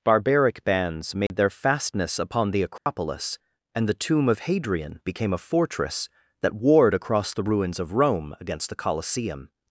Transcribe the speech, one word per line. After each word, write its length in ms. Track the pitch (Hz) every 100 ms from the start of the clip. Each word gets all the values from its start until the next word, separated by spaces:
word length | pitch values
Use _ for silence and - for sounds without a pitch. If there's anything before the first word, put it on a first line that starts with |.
Barbaric 600 | - 110 104 143 131 -
bands 500 | - 92 90 80 78
made 220 | 98 101
their 160 | 98 101
fastness 640 | - 135 143 - 101 85 -
upon 320 | 85 120 104
the 140 | 98
Acropolis, 760 | 90 - 143 - 80 69 - - _ _ _
and 120 | 113 110
the 60 |
tomb 360 | 104 - 156 131
of 100 | 107
Hadrian 600 | - 190 127 87 76 -
became 280 | - - 107
a 60 | 87
fortress 720 | - 165 165 - 69 - - _ _ _
that 140 | 90
warred 400 | 104 127 156 117
across 400 | 92 - 107 98
the 80 | -
ruins 360 | 98 107 92 85
of 140 | 82
Rome 420 | 104 143 92 76 -
against 300 | 87 78 -
the 60 |
Colosseum... 760 | - 101 80 - 131 113 71 67 _ _